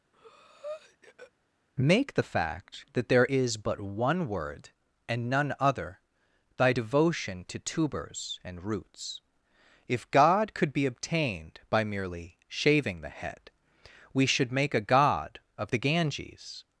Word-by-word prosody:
Make 185 - +4
the - - +1
fact - - -5
that 125 -2 -2
there 125 -1 +7
is 125 -4 +1
but 105 - -5
one 125 - -1
Word 85 -9 -7 0.4
and 120 0 -2
none 135 0 +1
other 140 0 0 0.6
thy 130 0 +5
devotion 125 - 0
to - - -9
tubers 155 -4 -4
and 90 0 -13
roots. 105 -2 -7 0.7
If 125 -3 -4
God 180 +10 +6
could 175 -6 0
be 140 +1 0
obtained 120 - -3
by 110 0 +4
merely 95 -4 -8
shaving 135 - +2
the 75 - -10
head, - - -11 0.6
we 135 0 +3
should 130 -2 +3
make 135 +2 +1
a 105 - 0
god - - +4 0.2
of - - -7
the - - 0
Ganges. 150 0 -2
125 Hz, 130 wpm, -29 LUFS, 105-145 Hz, 0.7 s, there